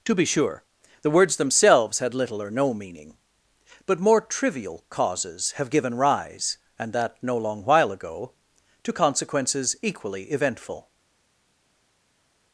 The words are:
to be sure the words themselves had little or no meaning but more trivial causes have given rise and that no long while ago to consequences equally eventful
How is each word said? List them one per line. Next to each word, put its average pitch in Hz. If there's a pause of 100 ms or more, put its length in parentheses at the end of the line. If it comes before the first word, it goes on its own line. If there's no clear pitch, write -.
to 226
be 175
sure 120 (400)
the 151
words 175
themselves 139
had 123
little 117
or 101
no 131
meaning 87 (680)
but 185
more 214
trivial 127
causes 90
have 131
given 127
rise 117 (180)
and 113
that 117
no 123
long 107
while 139
ago 92 (500)
to 226
consequences 139
equally 98
eventful 120 (1600)